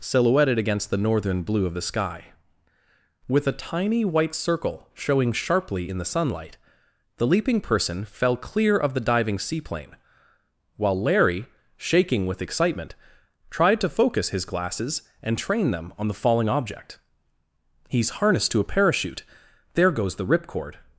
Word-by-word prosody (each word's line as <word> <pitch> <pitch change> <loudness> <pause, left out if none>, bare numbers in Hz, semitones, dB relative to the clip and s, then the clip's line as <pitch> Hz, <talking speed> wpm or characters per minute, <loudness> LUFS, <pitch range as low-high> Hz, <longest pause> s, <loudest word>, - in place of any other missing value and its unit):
Silhouetted 130 +1 +4
against 105 -2 -1
the - - 0
northern 100 -3 0
blue 105 -1 0
of 85 - -7
the 90 - -4
sky, 85 - -4 0.9
with 140 +2 +2
a 135 - -1
tiny 210 +7 -1
white 160 -5 +1
circle 165 +1 -3
showing 135 -4 +1
sharply 105 - -1
in 95 - -6
the 90 - -4
sunlight, 125 - -3 0.6
the 120 - +1
leaping 215 - +3
person 100 - -1
fell 125 +4 0
clear 210 +10 +2
of 145 -6 0
the 130 - -1
diving 115 -3 +1
seaplane, 95 - -7 0.8
while 100 -3 +1
Larry, 95 +2 +3 0.3
shaking 150 - +2
with 95 - -5
excitement, - - -2 0.5
tried 185 +7 +4
to 190 - +1
focus 235 +2 +1
his 95 -2 -3
glasses 100 - -4 0.2
and 115 0 -2
train 200 - 0
them 85 0 -7
on 105 0 -3
the 105 0 -5
falling 115 -2 +3
object. 125 -3 -4 0.9
"He's 120 - -1
harnessed 210 - +4
to 110 - +3
a - - -7
parachute, 195 -4 +1 0.5
there 180 +2 +5
goes 100 - -2
the - - -5
ripcord!" - - -1
120 Hz, 150 wpm, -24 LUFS, 100-165 Hz, 0.9 s, there